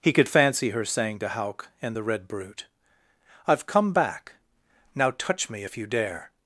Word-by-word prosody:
He 160 - +4
could - - +7
fancy 140 -5 +5
her 115 -1 -2
saying 110 -1 -1
to 105 - -3
Hauck, 100 0 -6
and 120 -3 -5
the 110 - -5
Red 110 -4 -3
Brute: 100 -1 -10 0.8
"I've - - +3
come 205 -1 +3
back. - - 0 0.6
Now 130 -1 +3
touch 185 -9 -2
me 100 -2 -9
if 95 - -10
you 110 -2 -7
dare!" 110 -2 -3
115 Hz, 185 wpm, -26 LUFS, 105-135 Hz, 0.8 s, could